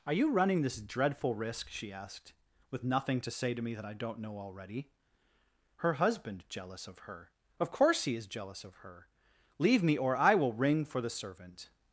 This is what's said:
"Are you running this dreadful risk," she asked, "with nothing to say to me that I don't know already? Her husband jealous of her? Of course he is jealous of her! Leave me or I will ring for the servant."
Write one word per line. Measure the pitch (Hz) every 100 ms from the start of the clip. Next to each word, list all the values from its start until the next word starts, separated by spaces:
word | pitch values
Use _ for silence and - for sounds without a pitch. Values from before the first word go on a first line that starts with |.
| -
"Are |
you | 165 302
running | 214 196 180
this | 135 -
dreadful | 104 123 143 139 135
risk," | 107 113 117 -
she | - 107
asked, | 95 101 - - _ _ _ _
"with | 127
nothing | 123 131 - 127
to | 120
say | - 127
to | 120
me | 117
that | 110
I | 104
don't | 107 117 113
know | 107 104
already? | 98 95 95 113 - _ _ _ _ _ _ _ _ _
Her | 170
husband | 139 190 220 - 92 -
jealous | - 92 92 -
of | 90
her? | - 87 87 _ _ _
Of | 175
course | - 302 330
he | 147
is | 117
jealous | 101 113 98 95
of | 98 -
her! | 95 87 - _ _ _ _ -
Leave | 170 247
me | 165 151
or | 131
I | 127 165
will | 208 135
ring | 110 139 156
for | 147 131
the | 117
servant." | - 104 92 90 87 - _ _